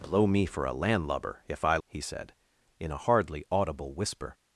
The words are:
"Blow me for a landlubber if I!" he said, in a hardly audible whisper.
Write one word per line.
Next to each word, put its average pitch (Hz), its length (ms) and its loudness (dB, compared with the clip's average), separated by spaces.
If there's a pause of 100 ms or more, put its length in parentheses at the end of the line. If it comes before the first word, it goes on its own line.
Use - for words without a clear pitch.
"Blow 98 240 4
me 98 220 4
for 73 180 -4
a 64 80 -2
landlubber 73 720 -2
if - 160 -6
I!" 80 240 4
he 76 160 -8
said, - 320 -10 (440)
in 78 120 -4
a 71 80 -6
hardly 82 520 2
audible 73 440 -2
whisper. 82 420 -6 (180)